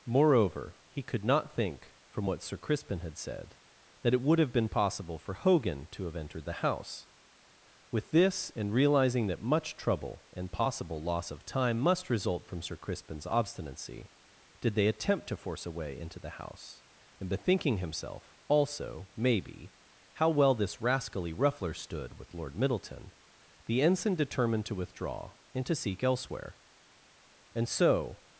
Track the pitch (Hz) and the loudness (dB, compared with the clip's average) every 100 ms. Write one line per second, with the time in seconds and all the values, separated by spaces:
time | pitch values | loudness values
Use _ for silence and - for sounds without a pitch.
0 | - 127 151 127 98 73 82 - - - | 2 4 8 8 6 2 -10 -14 -10 -8
1 | - 110 107 147 - - 101 69 - - | -4 -2 2 2 2 -2 -2 -2 -16 -20
2 | _ - 101 85 - 92 - 147 - 90 | _ -2 -2 -2 -6 -8 -2 -2 -2 -6
3 | 82 73 - 50 - - - - - - | -6 -8 -8 -8 -12 -18 -20 -20 -20 -2
4 | 123 123 135 160 143 120 110 120 101 - | 2 4 4 4 4 4 2 2 0 -2
5 | 85 80 - 92 185 175 107 69 69 - | -8 -8 -8 0 4 6 4 -2 -8 -6
6 | 90 80 76 82 78 82 151 95 - - | -6 -6 -8 -8 -8 -2 -2 -2 -8 -14
7 | - _ _ _ - _ - - _ 113 | -16 _ _ _ -20 _ -20 -20 _ -4
8 | - 160 190 - - 117 104 117 143 143 | 2 4 4 2 -8 -4 0 4 4 6
9 | 131 123 104 90 113 156 - - - 90 | 4 2 0 -2 0 0 -2 -4 0 0
10 | 65 50 - - 92 - 117 - 85 80 | -2 -10 -12 -8 -6 0 -2 -2 -6 -4
11 | 82 85 - 76 - 131 127 117 151 185 | -2 -2 -4 -12 -6 0 0 2 2 0
12 | - 113 107 87 - 87 - 82 - 90 | 0 0 0 -2 -4 -8 -8 -8 -6 -6
13 | - 78 - 120 110 - 76 67 - 57 | -6 -10 0 0 0 -6 -10 -10 -12 -12
14 | - _ - - _ - 117 107 101 - | -14 _ -20 -20 _ -2 0 4 2 2
15 | - 196 - 95 95 78 87 80 76 67 | 0 0 -2 -6 -6 -6 -6 -6 -6 -6
16 | 82 - 76 - - - - - - - | -10 -8 -10 -10 -12 -12 -18 -20 -20 -20
17 | - - 95 95 - 185 156 101 87 - | -20 -8 -4 -2 2 2 2 0 -2 -6
18 | - 50 - - - 147 143 - 58 64 | -10 -12 -14 -20 2 2 2 -2 -8 -8
19 | 95 - 123 107 80 - 82 - - - | -12 -2 2 2 0 -16 -18 -20 -20 -20
20 | - - 160 147 139 120 98 - 117 131 | -20 0 2 6 4 4 0 0 0 0
21 | - 101 85 82 143 - 87 73 - 78 | -2 -4 -4 2 0 2 -4 -4 -6 -6
22 | 64 - - 85 73 76 135 110 - 64 | -8 -12 -12 -8 -6 0 0 0 -4 -14
23 | 92 - - - - - - 117 156 185 | -14 -20 -20 -20 -20 -16 -2 4 4 4
24 | 220 175 147 - 120 110 107 92 90 - | 2 0 0 2 2 2 -2 -4 -4 -4
25 | 80 55 50 - - 131 - 160 104 95 | -6 -6 -10 -16 -8 -6 -2 -2 -2 0
26 | 131 127 - 50 50 - - - _ - | 0 0 -4 -8 -10 -16 -20 -20 _ -20
27 | - - - - - 113 117 - 170 98 | -20 -20 -20 -20 -8 -4 -2 4 4 4
28 | 65 - - | 0 -8 -18